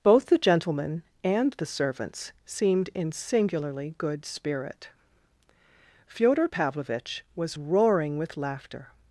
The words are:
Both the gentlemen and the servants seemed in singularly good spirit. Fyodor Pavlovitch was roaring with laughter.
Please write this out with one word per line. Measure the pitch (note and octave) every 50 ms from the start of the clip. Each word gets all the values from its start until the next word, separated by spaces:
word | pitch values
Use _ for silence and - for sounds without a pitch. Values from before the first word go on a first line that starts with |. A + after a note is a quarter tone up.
| _
Both | G#3 G#3+ C4 -
the | - F4 D#4+
gentlemen | - F#3+ F3 E3 - F3 D3+ C#3+ D3+ D3+ D#3 E3+ - _ _ _ -
and | F#3 G3 A3 B3+ C#4+ -
the | - D#3+
servants | - - - C#3+ C3+ B2+ - A2+ D#2+ - - - - - _ _
seemed | - - - A3 G3 F#3 F#3 F#3 - _
in | F#3+ E3+ D#3+
singularly | D#3+ - - - B3+ A3+ G#3 G3 - D#3 D3 D3 C3+ C#3 C#3+ D#3 D#3+ _
good | E3+ D3+ D3+ D3 D3+
spirit. | - - - - D3 C#3+ C3+ C3 D#3 - _ - - _ _ _ _ _ _ _ _ _ _ _ _ _ _ _ _ _ _ _ _ _ _ _
Fyodor | _ - - A3+ A#3+ C#4 D#4+ E4
Pavlovitch | E4 - F#3 D#3+ C#3 C#3 D3 C3+ - A#2 A#2+ _ - - - _ _ _
was | E3+ E3 D#3 -
roaring | D3+ D3 D3 F3+ G3 A3+ A3+ G3+ E3+ D3+ D3 D3 D3
with | D#3+ E3 -
laughter. | D3 C#3+ C#3 C#3 C3+ - - - B2 C3 - _ _ _ _